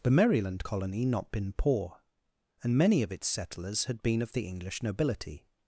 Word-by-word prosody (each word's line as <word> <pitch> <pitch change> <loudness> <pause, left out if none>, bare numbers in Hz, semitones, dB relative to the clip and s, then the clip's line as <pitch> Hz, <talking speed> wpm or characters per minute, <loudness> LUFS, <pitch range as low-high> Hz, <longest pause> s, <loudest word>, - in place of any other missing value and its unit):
The 125 - +3
Maryland 110 - +4
colony 100 +3 -3
not 125 -3 -1
been 100 -3 -3
poor, 125 -1 -1 0.6
and 120 +2 +3
many 185 - +6
of 105 - -4
its 95 - -5
settlers 100 +4 -1
had 125 -4 -5
been 115 0 +1
of 120 -1 -3
the 125 -5 -3
English 90 +1 -7
nobility. 115 +2 -3
110 Hz, 180 wpm, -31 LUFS, 95-125 Hz, 0.6 s, many